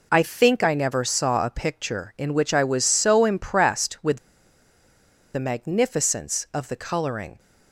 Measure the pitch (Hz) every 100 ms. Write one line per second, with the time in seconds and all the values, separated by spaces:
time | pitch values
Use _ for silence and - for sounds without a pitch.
0 | _ 165 165 - 240 247 170 147 135 131
1 | 123 - 139 120 117 - 160 - - 104
2 | 90 - 143 147 151 151 135 131 - -
3 | 214 220 226 190 - 196 151 - - -
4 | 156 139 _ _ _ _ _ _ _ _
5 | _ _ _ 139 131 120 - 190 247 160
6 | - 110 73 - - 147 135 123 - 170
7 | 151 113 80 60 _ _ _